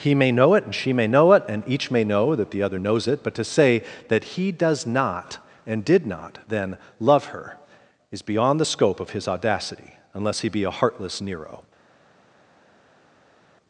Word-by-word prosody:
He 145 -1 +2
may 130 -2 +4
know 130 - +6
it, 210 - +3
and - - -11
she 130 - -1
may 120 -3 +2
know 145 - +7
it, 200 - +6
and 105 0 -5
each 130 +1 -3
may 120 -2 +2
know 105 +9 +1
that - - -3
the 100 -1 -4
other 95 -1 -3
knows 105 +4 -1
it; 145 - -1
but 115 - -6
to 115 - -4
say 120 -3 +3 0.2
that 110 -1 +1
he 190 +2 -4
does 160 -6 -1
not 130 +3 -3 0.3
and 110 -1 -4
did 175 - +3
not 85 -4 -11
then 95 -4 -5 0.2
love 145 +4 +4
her - - -14 0.5
is - - -12
beyond 125 +8 +1
the - - +3
scope - - +1
of - - -9
his - - -8
audacity, - - -4 0.2
unless 105 +1 -4
he 115 - -2
be 105 -2 -3
a 95 - -2
heartless 100 - -3
Nero. 90 -6 -11
115 Hz, 195 wpm, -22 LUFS, 105-145 Hz, 0.5 s, know